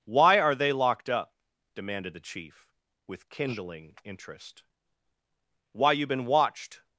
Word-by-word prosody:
"Why 145 - +6
are 150 -7 +2
they 145 0 +1
locked 125 -3 -1
up?" - - -4 0.4
demanded 100 -3 -9
the - - -16
chief, 80 -3 -15 0.4
with - - -16
kindling 90 - -9
interest. 100 -2 -17 1.1
"Why 145 +2 +3
you 145 0 -2
been 135 -3 -4
watched?" 150 +2 0
130 Hz, 130 wpm, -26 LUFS, 100-145 Hz, 1.1 s, Why